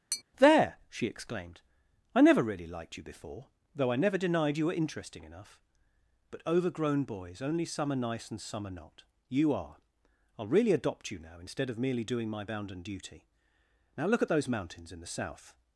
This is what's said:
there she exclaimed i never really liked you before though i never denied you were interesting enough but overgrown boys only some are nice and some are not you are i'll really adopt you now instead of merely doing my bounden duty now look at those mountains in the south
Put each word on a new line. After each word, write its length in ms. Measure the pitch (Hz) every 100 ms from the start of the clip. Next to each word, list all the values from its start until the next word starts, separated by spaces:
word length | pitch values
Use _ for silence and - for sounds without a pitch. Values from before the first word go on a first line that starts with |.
| _ - _ -
there 420 | 277 311 98 - _
she 180 | - 113
exclaimed 540 | - - 107 87 90 _ _ _ _ _
i 60 | 233
never 240 | 302 262
really 240 | 113 95 82
liked 320 | 85 80 -
you 60 |
before 460 | 76 - - 82 - _ _
though 160 | 143 127
i 60 | 123
never 200 | 202 190
denied 400 | 185 170 151 151
you 80 |
were 80 | 156
interesting 520 | 185 160 107 - 90
enough 360 | 80 85 101 - _ _ _ _ _ _ _
but 100 | - -
overgrown 560 | 175 175 - 151 143
boys 400 | 131 101 90 90
only 220 | 135 170
some 260 | 165 - 143
are 100 | 135
nice 300 | 120 113 -
and 100 | 110
some 240 | - 110
are 80 | 101
not 300 | 90 78 - _ _ _
you 240 | 127 156
are 240 | 113 76 - _ _ _ _ _ -
i'll 80 | 107
really 240 | 170 233
adopt 400 | 156 143 - -
you 80 | 92
now 180 | 80 85
instead 320 | 90 - 131
of 80 | 110
merely 260 | 131 123
doing 280 | 107 123 110
my 120 | 107
bounden 380 | 98 107 101 92
duty 460 | 90 92 - 80 _ _ _ _ _ _ _
now 120 | - 170
look 160 | 233
at 80 | -
those 180 | 160 131
mountains 420 | 117 85 - 85
in 120 | 85
the 120 | 85
south 400 | - 92 69 - _ _